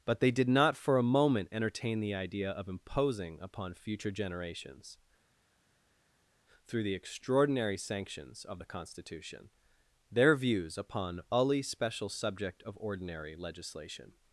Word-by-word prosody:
But 115 - +1
they 130 -2 +6
did 125 +1 +3
not 140 +5 +7
for 135 -3 +4
a 125 - +4
moment 125 - +4
entertain 110 +1 -2
the 105 -1 -2
idea 95 +1 -3
of 100 -1 -8
imposing 95 - -2
upon 95 0 -9
future 105 +2 -6
generations, 90 -4 -8 1.7
through 115 -2 -2
the 100 -2 -1
extraordinary 130 0 +1
sanctions 95 - -7
of - - -11
the - - -15
Constitution, - - -12 0.6
their 140 +6 +8
views 110 - 0
upon 90 -3 -6
ully 135 +3 +4
special 115 -6 -3
subject 100 -3 -5
of 110 -2 -12
ordinary 85 -7 -7
legislation. 85 0 -11
105 Hz, 130 wpm, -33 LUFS, 95-125 Hz, 1.7 s, their